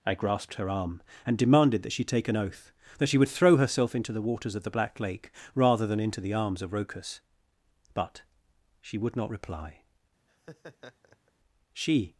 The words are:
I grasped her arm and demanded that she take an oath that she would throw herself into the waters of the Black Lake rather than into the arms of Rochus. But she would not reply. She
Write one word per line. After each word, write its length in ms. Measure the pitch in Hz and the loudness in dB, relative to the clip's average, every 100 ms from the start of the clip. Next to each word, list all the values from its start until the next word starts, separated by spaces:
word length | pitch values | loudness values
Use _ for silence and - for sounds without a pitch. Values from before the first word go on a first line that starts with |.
I 100 | - | -2
grasped 400 | 98 101 101 - | -2 0 -2 -4
her 140 | - 95 | -6 -4
arm 320 | 98 90 87 - - | -2 -4 -8 -16 -10
and 120 | - 113 | -4 0
demanded 460 | 123 147 147 110 | 6 8 6 2
that 80 | 110 | -4
she 120 | - | -6
take 240 | 120 120 117 | -2 -2 0
an 100 | 107 | -2
oath 340 | 98 - - _ - - | -2 -8 -20 _ -20 -4
that 100 | 139 | 0
she 100 | 139 | 4
would 120 | 135 | 2
throw 280 | - 180 156 | 6 6 6
herself 380 | 135 - 120 | 4 2 0
into 160 | 127 113 | 0 -4
the 100 | 110 | -4
waters 320 | 107 113 113 | -4 -4 -4
of 100 | 101 | -6
the 80 | 98 | -4
Black 280 | 113 107 - | -4 -4 -4
Lake 320 | 104 92 - - - | -6 -6 -14 -20 -8
rather 320 | - 127 117 110 | 4 4 4 2
than 120 | 107 | 0
into 220 | 110 107 | -2 -4
the 120 | 95 | -4
arms 280 | 107 107 90 | -2 -2 -4
of 100 | 92 | -4
Rochus. 500 | 104 101 90 - - _ _ _ _ _ _ _ | -4 -6 -8 -14 -16 _ _ _ _ _ _ _
But 280 | - 90 - _ _ _ _ _ _ | -6 -6 -8 _ _ _ _ _ _
she 160 | - 107 | -10 -4
would 180 | 117 | -4
not 160 | - 107 | -4 -6
reply. 540 | 110 - 82 78 - _ _ _ _ _ _ - 151 165 _ 127 _ _ _ _ _ _ _ _ | -8 -10 -10 -10 -14 _ _ _ _ _ _ -20 -20 -20 _ -20 _ _ _ _ _ _ _ _
She 400 | - - 151 92 | -6 0 0 0